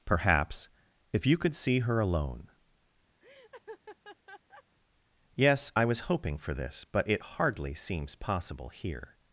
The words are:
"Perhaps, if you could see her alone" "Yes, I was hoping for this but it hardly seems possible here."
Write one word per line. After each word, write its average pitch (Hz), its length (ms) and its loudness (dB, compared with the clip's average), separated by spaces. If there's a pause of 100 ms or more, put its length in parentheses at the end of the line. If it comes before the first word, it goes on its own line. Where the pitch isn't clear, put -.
"Perhaps, 85 640 2 (420)
if 110 140 0
you 143 120 6
could 165 160 0
see 127 260 2
her 117 200 2
alone" 76 480 0 (3000)
"Yes, 135 400 4
I 113 100 6
was 117 160 0
hoping 78 360 -2
for 76 160 -4
this 67 320 -6
but - 240 -2
it 104 120 2
hardly - 560 -2
seems - 400 -4
possible 71 540 -6
here." - 500 -8 (140)